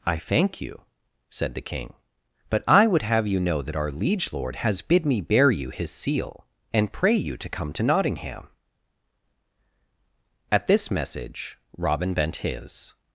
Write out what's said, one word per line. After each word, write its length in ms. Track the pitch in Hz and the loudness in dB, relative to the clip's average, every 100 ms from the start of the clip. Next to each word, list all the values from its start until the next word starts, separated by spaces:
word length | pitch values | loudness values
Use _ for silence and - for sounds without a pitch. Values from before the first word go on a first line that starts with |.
"I 120 | - | -2
thank 460 | 82 - 107 190 - | -4 0 2 2 -2
you," 220 | 58 - _ _ _ _ _ | -10 -10 _ _ _ _ _
said 260 | - 69 | -2 -2
the 60 | 60 | -4
King, 340 | - 71 58 - _ _ _ _ _ | -8 -8 -8 -14 _ _ _ _ _
"but 140 | - - | -2 4
I 200 | 175 220 | 4 6
would 160 | 170 | 2
have 240 | 107 113 107 | 2 0 2
you 120 | 95 | 0
know 220 | 87 78 | 2 0
that 140 | 67 73 | -2 -4
our 140 | 76 | -4
liege 420 | 71 110 202 - | -2 -2 0 -2
lord 240 | 71 64 - | -4 -4 -2
has 240 | 113 95 | -2 -2
bid 240 | - 175 | 2 2
me 160 | 156 117 | 2 0
bear 300 | 82 110 139 | 2 4 6
you 200 | 85 64 | 4 -4
his 200 | - 82 | -6 -4
seal, 540 | - - 147 67 - _ _ _ | -2 0 0 -2 -10 _ _ _
and 200 | 110 107 | 0 0
pray 220 | - 196 | 0 2
you 220 | 233 78 64 | 2 0 -6
to 120 | - | -8
come 240 | - 76 | -6 -4
to 100 | - | 0
Nottingham." 640 | 123 170 175 - 135 104 - _ _ _ _ _ _ _ _ _ _ _ _ _ _ _ _ _ _ _ _ | 2 2 0 -4 -8 -12 -16 _ _ _ _ _ _ _ _ _ _ _ _ _ _ _ _ _ _ _ _
At 160 | 104 - | 0 4
this 240 | 208 - | 2 4
message 680 | 90 69 67 57 - - - _ - | 0 -2 -4 -6 -10 -14 -16 _ -4
Robin 380 | 82 78 90 | 0 0 0
bent 220 | 90 78 - | 0 0 -2
his 600 | 85 60 58 - - - _ | -4 -4 -6 -4 -6 -8 _